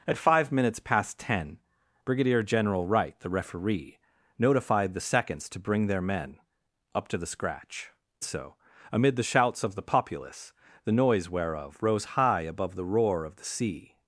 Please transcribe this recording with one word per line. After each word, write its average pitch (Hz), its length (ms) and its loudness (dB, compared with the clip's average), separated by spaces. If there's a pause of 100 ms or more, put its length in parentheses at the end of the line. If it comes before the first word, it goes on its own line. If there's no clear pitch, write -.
At 165 100 0
five 160 340 4
minutes 127 280 2
past - 400 0
ten, 82 400 -4 (460)
Brigadier 127 360 2
General 101 460 2
Wright, 98 320 0
the 92 100 -8
Referee, 90 720 -4 (400)
notified 113 560 2
the 95 60 -4
seconds 104 480 -2
to - 100 -12
bring 104 260 0
their 98 160 0
men 90 380 -4 (560)
"up - 140 -2
to 92 100 -2
the 85 80 -6
scratch." - 640 -10 (300)
So, 69 340 -10 (360)
amid 123 240 4
the 120 140 -2
shouts 123 340 2
of 98 100 -4
the 98 80 -8
populace, - 720 -4 (320)
the 107 80 0
noise 113 380 4
whereof 80 520 -4
rose 110 380 0
high 113 220 2
above 90 340 -6
the 92 80 -4
roar 98 400 2
of 90 120 -12
the - 80 -20
sea. - 520 -6 (120)